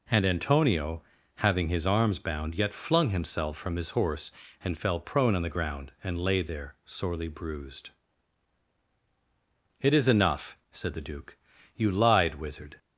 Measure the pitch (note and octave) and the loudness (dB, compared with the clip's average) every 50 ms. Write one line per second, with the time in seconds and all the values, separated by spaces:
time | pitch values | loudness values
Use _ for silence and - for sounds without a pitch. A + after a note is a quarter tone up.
0 | _ - A#2+ G#2+ F#2+ F#2+ F2+ E2+ - - C#3+ D#3 D#3+ C3 F#2 D#2 D2 D#2 E2 E2 | _ 2 2 2 4 2 0 0 2 2 2 4 4 2 2 0 0 -4 -6 -8
1 | _ _ _ _ _ _ _ - - G#2 F2+ F2+ E2+ D#2+ F2 E2+ D#2 F#2 G2 A2 | _ _ _ _ _ _ _ 0 0 2 2 2 0 0 0 0 2 2 2 2
2 | A2+ G#2+ F#2+ - - E2+ D#2 D#2 D#2 D#2 D#2 F2 G#2 G#2 - - - - D#3+ E3+ | 2 2 0 -2 -4 -6 -4 -4 -4 -4 -2 -2 -2 -2 -4 -10 -2 2 2 2
3 | E3 A2+ G2 F2+ E2 - - E2+ D#2 D#2 D2+ - - F#2 F2 E2+ E2 - - A#2+ | 2 2 0 -2 -2 -4 -4 -4 -4 -4 -4 -6 -6 -4 -4 -4 -4 -2 -2 0
4 | G2+ E2 D2+ D2+ - - _ - - - - _ - F#2+ F2 - - G2+ F2 E2+ | 0 0 -2 -4 -8 -14 _ -18 -20 -20 -20 _ -6 -6 -6 -4 -2 -4 -4 -4
5 | - - - C#3+ C3 A#2+ G2+ F2+ E2+ E2 D2 F2 E2 D#2 C#2+ C#2+ C#2 C2+ _ _ | -6 -2 0 2 2 2 2 0 -2 -4 -4 -4 -4 -4 -6 -8 -12 -14 _ _
6 | - F#2+ F2 E2+ F2 F#2+ G2 F#2+ F2 D#2+ D#2+ D2 C#2+ D2 - _ _ - - - | -8 -6 -4 -2 0 0 0 0 0 -4 -8 -8 -10 -12 -16 _ _ -12 -8 -6
7 | - F2 E2+ E2 E2+ E2 D#2 - E2+ D#2+ D#2 D2 C#2 C2+ C2 - - - _ _ | -4 -4 -4 -4 -6 -8 -8 -8 -8 -8 -6 -8 -10 -12 -14 -14 -16 -16 _ _
8 | _ _ _ _ _ _ _ _ _ _ _ _ _ _ _ _ _ _ _ _ | _ _ _ _ _ _ _ _ _ _ _ _ _ _ _ _ _ _ _ _
9 | _ _ _ _ _ _ _ _ _ _ _ _ _ _ _ _ - C#3 C#3+ D3+ | _ _ _ _ _ _ _ _ _ _ _ _ _ _ _ _ 2 4 4 6
10 | A#2 C3 A#2 G#2 G2 E2+ C#2+ C2+ - - - _ _ _ - - - F2 D2+ D#2+ | 6 6 6 8 6 4 4 0 -6 -14 -18 _ _ _ -10 -6 -6 -4 -6 -6
11 | C#2+ - D2 C#2+ - - - _ _ _ _ - - _ _ - A2 G#2 F#2 G2 | -8 -8 -10 -10 -12 -16 -20 _ _ _ _ -20 -20 _ _ 0 0 2 4 4
12 | A2+ A#2 A2 G2 F2 E2 D2+ C#2+ D2+ D2+ D2+ - D2+ D2 - - _ _ _ | 6 6 6 6 4 2 0 -4 -8 -8 -8 -10 -14 -16 -18 -20 _ _ _